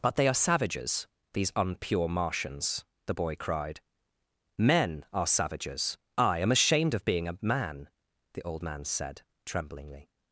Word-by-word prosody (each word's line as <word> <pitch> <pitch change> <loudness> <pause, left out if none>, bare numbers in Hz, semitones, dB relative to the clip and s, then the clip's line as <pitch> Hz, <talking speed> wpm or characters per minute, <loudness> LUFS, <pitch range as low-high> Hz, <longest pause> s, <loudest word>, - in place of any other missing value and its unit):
"But 120 +1 +1
they 140 -2 +5
are 130 - +4
savages, 170 +6 +2 0.3
these 95 -1 0
unpure 90 -2 0
Martians," 85 -5 -2 0.2
the - - -2
boy 80 -3 -3
cried. 75 -1 -5 0.8
"Men 75 -4 +3
are - - -1
savages. - - +1 0.2
I 85 - +4
am 95 +7 +2
ashamed 155 +5 +6
of 100 - -3
being 85 -1 0
a 85 0 -6
man," 75 -10 -2 0.4
the - - -9
old 80 -2 -7
man 75 -4 -7
said, 70 - -3 0.2
tremblingly. 70 -1 -8
85 Hz, 145 wpm, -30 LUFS, 75-100 Hz, 0.8 s, ashamed